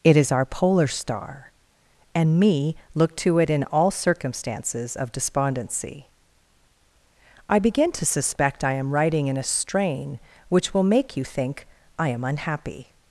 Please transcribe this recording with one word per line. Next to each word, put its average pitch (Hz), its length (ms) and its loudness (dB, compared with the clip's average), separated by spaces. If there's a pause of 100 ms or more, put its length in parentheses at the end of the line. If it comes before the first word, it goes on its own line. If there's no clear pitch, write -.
It 160 140 8
is 143 140 2
our 131 140 2
polar 180 420 2
star, - 640 -8 (640)
and 165 240 4
me 160 360 4 (200)
look 160 220 2
to 170 200 2
it 160 140 4
in 143 140 2
all 165 260 2
circumstances - 1040 -4
of 123 160 -6
despondency. 139 960 -4 (1400)
I 208 120 4
begin 254 340 2
to - 120 -6
suspect - 580 -2
I 135 100 0
am 135 180 -2
writing 151 360 0
in 135 100 -2
a 135 60 -4
strain 143 760 -4 (300)
which - 240 0
will 190 100 2
make 233 320 2
you 135 80 -4
think - 440 -6 (320)
I 165 100 0
am 120 140 -4
unhappy. 143 680 -6 (180)